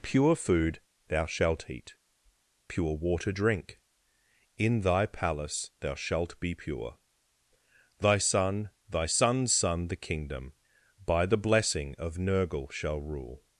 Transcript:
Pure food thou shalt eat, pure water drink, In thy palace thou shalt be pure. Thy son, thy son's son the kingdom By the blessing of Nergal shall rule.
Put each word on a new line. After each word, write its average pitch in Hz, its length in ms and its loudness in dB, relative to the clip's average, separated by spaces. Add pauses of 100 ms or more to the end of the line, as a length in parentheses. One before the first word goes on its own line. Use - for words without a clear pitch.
Pure 143 340 4
food 82 440 2 (280)
thou 80 180 0
shalt 82 440 -2
eat, - 260 -14 (720)
pure 78 300 -2
water 85 340 -2
drink, 101 500 -2 (760)
In 113 240 2
thy 92 260 4
palace 76 720 -4
thou 71 160 -4
shalt - 440 -4
be 87 160 -4
pure. 58 420 -8 (1000)
Thy 104 180 6
son, 98 520 0 (200)
thy 82 160 0
son's 123 480 2
son 85 340 0
the 82 80 -4
kingdom 71 580 -8 (520)
By 85 200 4
the 104 120 4
blessing 101 600 0
of 82 200 -6
Nergal 90 520 0
shall 76 300 -4
rule. 71 420 -8 (180)